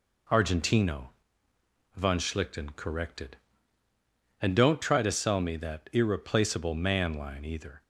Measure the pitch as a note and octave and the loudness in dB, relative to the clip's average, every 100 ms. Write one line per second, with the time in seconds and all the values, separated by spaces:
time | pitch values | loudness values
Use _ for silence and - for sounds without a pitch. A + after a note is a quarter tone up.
0 | _ _ _ A2+ F2+ F2 - A2+ F#2+ C#2+ | _ _ _ 2 4 0 2 2 2 -2
1 | B1+ _ _ _ _ _ _ _ _ - | -12 _ _ _ _ _ _ _ _ 0
2 | F#2+ F2+ - G2+ F2+ - D2 - E2+ D#2+ | 2 2 0 -4 -4 -6 -10 -8 -6 -6
3 | E2 - D2+ - _ _ _ _ _ _ | -6 -10 -16 -16 _ _ _ _ _ _
4 | _ _ _ _ G2+ F#2+ C3 D#3 - C#3 | _ _ _ _ 0 4 4 4 2 2
5 | G#2 - A2+ G2 E2+ E2 D#2+ D#2 - A#2+ | 2 0 0 0 0 -4 -6 -8 -2 0
6 | A2+ F#2+ - A2+ G#2+ - E2 D#2+ F#2 G2 | 0 -2 0 2 2 -2 -4 -2 0 0
7 | F2 D2+ C#2+ C#2 D2 D#2+ - - | 0 -4 -8 -10 -8 -8 -10 -18